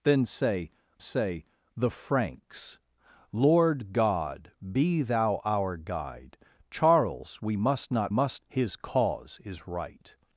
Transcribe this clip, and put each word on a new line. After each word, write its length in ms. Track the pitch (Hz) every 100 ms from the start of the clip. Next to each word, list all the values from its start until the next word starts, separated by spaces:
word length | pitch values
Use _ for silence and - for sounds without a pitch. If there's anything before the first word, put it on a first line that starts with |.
Then 220 | 147 143
say 460 | 120 - 127 95 87 _ _ _
say 460 | - 135 104 87 - _ _ -
the 120 | 120
Franks: 880 | - - 135 95 64 _ - - - _ _ _ - _
"Lord 600 | 110 139 170 165 143 101
God, 580 | 117 110 90 76 69 - _ 95
be 300 | 95 170 170
Thou 400 | 120 117 110 98
our 320 | 107 104 95 87
Guide! 600 | 87 85 71 62 65 - _ _ _
Charles 720 | - 160 165 110 64 - -
we 140 | 107
must 360 | 104 113 139 -
not 220 | 120 101
must; 360 | 104 135 - _
his 280 | 135 113 -
cause 640 | - 131 104 60 - -
is 220 | 101 90 -
right." 480 | 87 73 62 - _ _